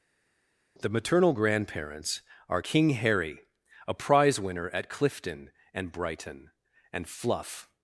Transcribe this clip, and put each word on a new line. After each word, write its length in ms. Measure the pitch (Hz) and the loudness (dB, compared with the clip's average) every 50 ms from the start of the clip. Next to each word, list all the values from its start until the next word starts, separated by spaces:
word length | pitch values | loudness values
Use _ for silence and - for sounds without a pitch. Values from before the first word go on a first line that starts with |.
| _ _ _ _ _ _ _ _ _ _ _ _ _ _ _ - | _ _ _ _ _ _ _ _ _ _ _ _ _ _ _ -6
The 100 | - 104 | -4 -2
maternal 420 | 104 113 - - 165 175 185 175 143 | -2 -2 0 2 4 6 6 4 4
grandparents 880 | 107 107 107 107 107 104 - - 85 76 73 73 78 78 - - - _ _ - - _ - | 4 2 2 2 2 0 -2 -6 -8 -8 -8 -10 -10 -8 -8 -8 -8 _ _ -20 -20 _ -2
are 120 | 90 | -2
King 340 | 90 85 - - 156 156 156 | -2 -2 2 2 4 4 4
Harry, 500 | 139 110 113 113 107 95 82 78 71 - _ _ _ _ _ _ - - - | 2 2 2 2 2 2 0 -2 -8 -12 _ _ _ _ _ _ -20 -14 -8
a 60 | - | -8
prize 480 | 101 - - - 143 143 147 143 127 113 | -8 -6 2 4 6 6 6 6 4 2
winner 300 | 98 95 90 87 85 90 | -4 -4 -4 -4 -6 -4
at 200 | - 92 104 _ | -4 -6 -6 _
Clifton 640 | - - 143 139 - - - 92 78 71 69 - _ _ _ _ - | -2 0 0 0 0 -2 -8 -8 -8 -8 -14 -18 _ _ _ _ -8
and 160 | 92 95 87 | -6 -6 -6
Brighton, 640 | 80 85 87 82 80 - - 82 71 69 - 76 _ _ _ _ _ _ _ _ | -6 -4 -4 -4 -4 -6 -10 -14 -14 -16 -20 -20 _ _ _ _ _ _ _ _
and 160 | - 90 87 - | -8 -8 -8 -8
Fluff. 640 | - - - 120 104 82 - - - - - _ _ _ | -10 -4 -2 0 0 0 -4 -10 -14 -16 -18 _ _ _